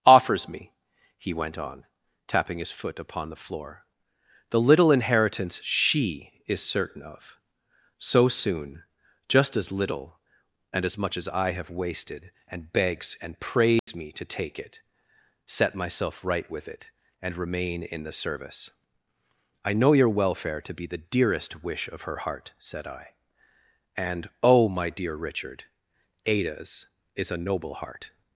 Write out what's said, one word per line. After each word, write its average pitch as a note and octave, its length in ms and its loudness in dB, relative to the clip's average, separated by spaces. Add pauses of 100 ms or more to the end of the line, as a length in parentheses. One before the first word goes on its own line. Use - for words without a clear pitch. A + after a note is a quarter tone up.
"Offers B2+ 440 8
me," - 240 -14 (440)
he F2+ 160 -6
went D#2+ 240 -4
on, C#2 280 -10 (420)
tapping F2 300 -2
his E2+ 140 -6
foot - 260 -8
upon D#2+ 320 -8
the D#2+ 120 -14
floor, D2+ 440 -12 (640)
"the A#2 120 2
little D3+ 300 8
inheritance A2 720 2
she - 840 0
is G2 160 -2
certain - 380 -4
of - 360 -18 (640)
so B2 240 6
soon D#2+ 560 -2 (460)
just C3+ 260 4
as G2 160 -2
little E2+ 480 -4 (540)
and F#2 120 -2
as F2+ 120 -2
much G2+ 180 -4
as F2+ 120 -6
I F#2 240 -2
have F2+ 180 -8
wasted F2 640 -6 (160)
and E2 260 -12
begs F#2 480 0
and E2 180 -12
prays A#2 560 2
me D#2 180 -10
to - 120 -10
take - 320 -8
it, - 240 -14 (640)
set - 300 0
myself F2+ 500 -4
right F2 240 -2
with D#2 180 -10
it, - 220 -16 (320)
and F2+ 160 -6
remain F2 460 -4
in E2 180 -10
the D#2 100 -10
service." - 600 -6 (920)
"I G2+ 100 -2
know B2 200 6
your C3 160 6
welfare F#2 520 0
to - 120 -10
be E2+ 140 -8
the F2 100 -6
dearest E2+ 680 0
wish E2 260 -6
of E2 120 -14
her D2+ 160 -8
heart," - 400 -8
said D2+ 300 -8
I. C#2 260 -14 (840)
"And, F2+ 360 -4 (100)
oh, B2 260 8
my F2+ 220 -2
dear E2 240 -6
Richard, D2+ 520 -8 (600)
Ada's E2+ 640 -2 (260)
is F#2+ 160 -4
a F2+ 80 -4
noble E2+ 380 -4
heart." - 340 -12 (260)